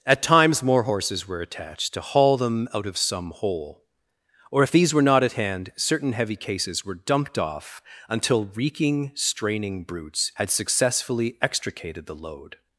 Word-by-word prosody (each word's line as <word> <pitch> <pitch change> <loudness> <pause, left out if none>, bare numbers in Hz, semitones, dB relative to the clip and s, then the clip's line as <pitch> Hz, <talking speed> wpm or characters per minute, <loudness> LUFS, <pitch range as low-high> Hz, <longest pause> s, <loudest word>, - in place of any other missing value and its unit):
At 135 +1 +4
times 160 -3 +6
more 130 -1 +4
horses 95 -3 -3
were 90 -2 -7
attached 85 - -7
to - - -6
haul 140 -1 +5
them 120 -2 -2
out 105 -1 -4
of 95 -3 -8
some 90 -1 -1
hole, - - -7 0.7
or 140 - +4
if 135 - +2
these 165 -1 +5
were 150 - +4
not 135 -1 +6
at 125 - +1
hand, 95 -6 -4
certain 140 -5 0
heavy 110 -2 -3
cases 95 -3 -4
were 95 - -7
dumped 140 +11 -2
off 75 -1 -6 0.3
until 105 - 0
reeking, 145 +6 -2
straining 105 -8 -2
brutes 85 -3 -4
had - - -3
successfully 125 -1 +1
extricated - - -4
the 75 - -12
load. 80 -2 -15
115 Hz, 165 wpm, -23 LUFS, 95-140 Hz, 0.7 s, times